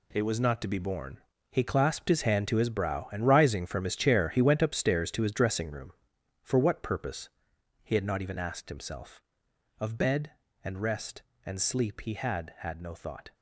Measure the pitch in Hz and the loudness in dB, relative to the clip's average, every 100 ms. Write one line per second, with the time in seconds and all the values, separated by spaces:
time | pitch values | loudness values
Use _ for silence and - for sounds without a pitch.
0 | _ 104 107 110 123 113 98 95 92 90 | _ -2 0 2 0 0 -2 -2 -2 -4
1 | 67 - _ _ _ - 123 139 139 - | -8 -14 _ _ _ -2 2 2 2 0
2 | - 165 120 104 101 113 120 107 82 71 | 0 2 2 0 2 0 0 0 -2 -2
3 | - 104 120 143 147 104 87 98 92 - | -6 0 6 8 6 2 -2 -2 -2 0
4 | 143 113 85 - 127 147 - - - 85 | 4 4 4 4 4 4 2 2 2 2
5 | 82 - 110 - 117 - 80 71 90 _ | 0 -2 -2 2 2 2 -6 -10 -14 _
6 | _ _ _ _ - 131 151 - - 92 | _ _ _ _ 2 4 4 0 -4 -4
7 | 69 - - _ _ _ _ _ - 107 | -4 -10 -16 _ _ _ _ _ -2 -2
8 | 101 98 92 90 87 80 - 71 - 69 | 0 -4 -4 -4 -6 -8 -12 -12 -10 -10
9 | - - _ _ _ _ _ _ 107 113 | -12 -20 _ _ _ _ _ _ -6 0
10 | 131 143 147 _ _ _ - 95 107 107 | 0 0 -4 _ _ _ -10 -4 -4 -4
11 | - - _ _ - 95 - 127 110 - | -8 -16 _ _ -10 -4 -2 -2 -2 -4
12 | - 104 127 90 80 - 85 82 87 80 | -8 -4 -4 -4 -6 -10 -10 -8 -10 -10
13 | 78 69 - _ | -10 -12 -16 _